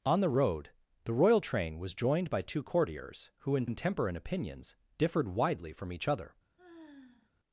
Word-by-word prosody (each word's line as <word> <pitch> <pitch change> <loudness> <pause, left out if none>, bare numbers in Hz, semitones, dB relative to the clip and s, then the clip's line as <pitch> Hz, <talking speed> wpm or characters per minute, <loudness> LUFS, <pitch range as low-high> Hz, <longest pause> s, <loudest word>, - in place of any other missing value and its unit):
On 170 - +4
the 185 -3 +4
road 120 - +1 0.3
the 115 - -3
royal 200 - +7
train 85 - -2
was 90 +1 -6
joined 150 - +1
by - - +1
two 150 - -4
courtiers 170 +3 -2
who 140 - 0
in 125 -4 0
in 120 -1 -4
temper 175 - 0
and 85 -2 -5
opinions 65 -4 -6 0.2
differed - - +2
widely 80 -2 0
from 90 +1 -10
each 90 - -5
other. 145 - -1
125 Hz, 175 wpm, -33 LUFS, -, 0.3 s, royal